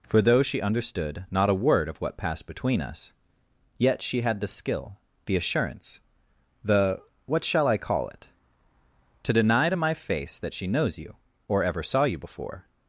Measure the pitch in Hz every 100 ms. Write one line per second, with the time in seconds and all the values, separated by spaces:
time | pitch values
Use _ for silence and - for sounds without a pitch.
0 | _ 110 104 123 139 - 101 113 - 95
1 | 76 78 92 95 101 95 127 113 76 78
2 | 85 - 87 80 - - 127 113 65 -
3 | - _ _ _ _ _ _ _ 123 -
4 | - 123 117 107 101 - - 92 - 98
5 | _ _ - 92 - 156 95 - - -
6 | _ _ _ _ _ _ 101 101 98 95
7 | - _ - 156 - 165 139 107 - 87
8 | 55 - - _ _ _ _ _ _ _
9 | _ _ - 113 110 117 160 180 160 160
10 | - 80 69 - - - 92 127 127 78
11 | 78 - _ _ - 98 90 85 - 131
12 | 143 82 - - 65 92 _ _